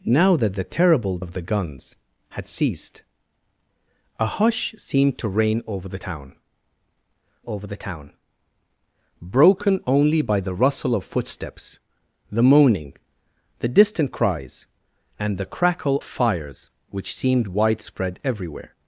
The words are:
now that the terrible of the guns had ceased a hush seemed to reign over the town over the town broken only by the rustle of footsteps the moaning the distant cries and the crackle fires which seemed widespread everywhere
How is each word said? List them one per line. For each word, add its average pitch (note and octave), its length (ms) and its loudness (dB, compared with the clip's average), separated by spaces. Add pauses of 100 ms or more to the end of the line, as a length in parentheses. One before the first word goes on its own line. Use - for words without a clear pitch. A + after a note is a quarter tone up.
now E3+ 340 4
that G#2+ 180 0
the G2 80 -2
terrible A#2+ 560 2
of F2+ 140 -8
the F#2 80 -4
guns E2+ 540 -4 (360)
had - 160 -8
ceased - 560 -4 (1160)
a A#2 60 2
hush - 520 0
seemed C#3 420 0
to A2 100 -2
reign A2 360 0
over F#2+ 220 -6
the F2+ 120 -6
town D2 380 -8 (1120)
over G#2 200 -6
the G2 120 -6
town D#2 360 -10 (1080)
broken E3+ 640 4
only D3 340 2
by A2 200 0
the F#2 140 -4
rustle B2 420 2
of F#2+ 80 -2
footsteps - 760 -6 (540)
the A2 100 0
moaning B2+ 520 4 (680)
the A#2 80 -2
distant D3 420 4
cries D#2+ 560 -4 (540)
and G#2 180 -2
the F#2 80 -2
crackle D#3 580 0
fires E2+ 680 -4 (220)
which G2 240 -4
seemed B2+ 320 2
widespread G2+ 760 -2
everywhere F#2+ 520 -6 (120)